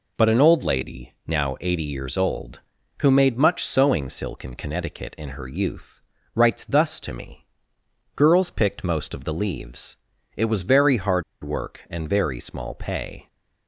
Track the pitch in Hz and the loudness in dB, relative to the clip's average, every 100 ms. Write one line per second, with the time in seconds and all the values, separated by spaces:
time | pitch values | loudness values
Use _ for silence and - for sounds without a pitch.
0 | _ - 113 113 151 165 90 67 - 64 | _ 0 2 6 6 6 2 -2 -2 -10
1 | 64 _ - 78 69 67 90 85 76 69 | -14 _ -2 0 0 -2 -2 0 -2 -4
2 | 65 - 92 60 58 - _ _ _ _ | -4 -2 -2 -2 -8 -14 _ _ _ _
3 | 139 135 135 117 156 - - - 143 90 | 2 4 4 4 2 2 0 4 4 2
4 | 67 - 62 55 67 60 73 80 80 - | -2 -6 -6 -6 -10 -8 -4 -4 -4 -8
5 | 58 - 73 67 65 80 92 53 - _ | -12 -8 -8 -8 -8 -2 -2 -2 -16 _
6 | _ _ _ 113 120 - - 139 160 - | _ _ _ 2 2 2 0 0 2 -4
7 | - 58 - - _ _ _ _ _ _ | -6 -10 -12 -16 _ _ _ _ _ _
8 | _ - 151 175 185 - 101 - 90 82 | _ 2 4 6 2 0 0 0 -2 0
9 | - 71 73 78 104 62 57 60 - - | -2 -4 -4 -2 -2 -4 -8 -10 -12 -14
10 | _ _ _ - 113 104 92 135 143 120 | _ _ _ -4 0 0 4 4 4 2
11 | 98 92 - _ 73 71 55 - - 87 | 2 0 -2 _ -4 -4 -4 -12 -8 -6
12 | 78 101 80 62 - 71 60 - - 87 | 0 0 0 -2 -6 -6 -8 -6 -4 -4
13 | 52 - - _ _ _ | -6 -12 -18 _ _ _